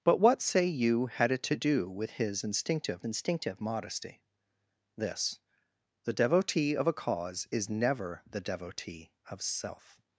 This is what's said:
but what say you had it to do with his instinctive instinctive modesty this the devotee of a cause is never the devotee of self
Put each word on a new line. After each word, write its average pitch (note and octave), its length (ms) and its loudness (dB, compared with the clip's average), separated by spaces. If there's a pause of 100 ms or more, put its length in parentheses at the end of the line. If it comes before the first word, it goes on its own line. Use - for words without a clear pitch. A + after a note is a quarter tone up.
but - 160 6
what A3+ 220 6
say F3+ 240 2
you A#2+ 420 2
had A#2+ 240 2
it C3 120 0
to - 120 0
do A#2+ 340 0
with G2+ 220 -6
his G#2 320 -2
instinctive G#2+ 600 -2
instinctive A2+ 580 -4
modesty G#2+ 600 -6 (720)
this - 440 -4 (640)
the A#2 100 -2
devotee D3 640 4
of C#3 120 2
a D#3+ 60 2
cause F#2 580 -4
is G#2+ 180 -2
never A2 600 -2
the G#2 120 -4
devotee F2 720 -8 (180)
of F#2+ 120 -10
self - 600 -8 (180)